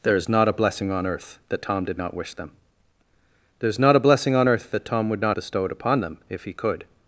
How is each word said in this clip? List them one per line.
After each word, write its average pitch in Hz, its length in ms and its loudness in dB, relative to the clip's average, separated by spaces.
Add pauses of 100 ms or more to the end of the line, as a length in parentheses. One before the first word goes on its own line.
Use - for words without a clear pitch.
There 107 120 4
is 90 120 0
not 110 200 4
a 104 60 0
blessing 101 380 -2
on 92 140 -2
earth - 340 -8 (100)
that - 120 -4
Tom 98 240 -4
did 90 120 -6
not 87 160 -6
wish 85 200 -10
them. 82 180 -14 (1080)
There 113 100 0
is 104 80 -4
not 139 180 6
a 143 40 6
blessing 139 340 4
on 127 160 4
earth 120 240 0
that 107 140 -4
Tom 110 240 -2
would 104 120 -2
not 107 160 0
bestowed 95 380 -4
upon 127 300 0
them, 80 160 -6 (120)
if 92 140 -10
he 101 80 -10
could. 87 320 -4 (240)